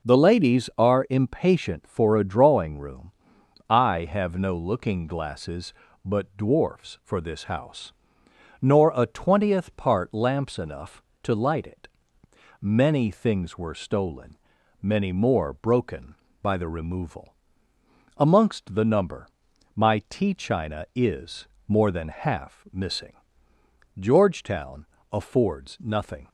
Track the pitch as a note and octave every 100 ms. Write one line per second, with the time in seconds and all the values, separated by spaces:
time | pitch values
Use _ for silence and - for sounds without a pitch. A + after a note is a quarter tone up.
0 | A#2+ B2+ E3 A#3 C3+ B2 - - A#2 B2+
1 | C3 C3 C3 - F3+ F#3 - D#2+ _ -
2 | A2 A2 G2 G2 C#3+ B2+ D#2+ D2 C#2+ C2
3 | E2 _ _ _ _ _ - A2+ B2 E2+
4 | E2 G2 F2+ F2+ F#2+ F2 E2+ A#2 A#2 F#2
5 | D#2+ E2 D#2 - - F2 - _ _ _
6 | F#2+ G2+ F#2 G2 G#2+ D#3 F2+ - - -
7 | _ F#2+ E2 D2+ - F2 - - - _
8 | _ _ _ _ _ _ C3 D3 D#3 B2+
9 | A#2 - - G3+ G#3 F#3+ - - C#3 G2+
10 | F2 G#2+ B2 C3+ C3 - D#2+ C#2+ D#2 -
11 | _ _ - G#2+ C3 D#3 F2 - - _
12 | _ _ _ _ _ _ G2+ A2 C#3+ D3
13 | A2 - A#2+ G2 E2+ - E2+ D2 - G#2+
14 | F#2+ C2 D2 D2+ _ _ _ _ G2 G#2+
15 | G2 F#2 A#2+ A#2+ D2 C#2 A2 B2 - -
16 | D2+ - _ _ G2+ F#2+ E2 E2 E2 F#2
17 | E2 - - _ _ _ _ _ _ _
18 | _ - D3 F#3+ A3 - - G2 A2+ G#2+
19 | F#2 C2 - _ _ _ _ - A2 G#2+
20 | _ - G3 F#3 - F#2+ D#2 D2+ - B2+
21 | A#2+ C#2 C2+ - - _ - G#2 G#2+ F2
22 | D#2+ - D#3+ G#2+ - _ - F#2+ F#2 -
23 | - _ _ _ _ _ _ _ _ -
24 | G2 D#3 G3+ - - F2+ C2+ C#2 - _
25 | _ G#2+ - C3 G#2+ C#2 C#2+ - A2 G#2+
26 | - - -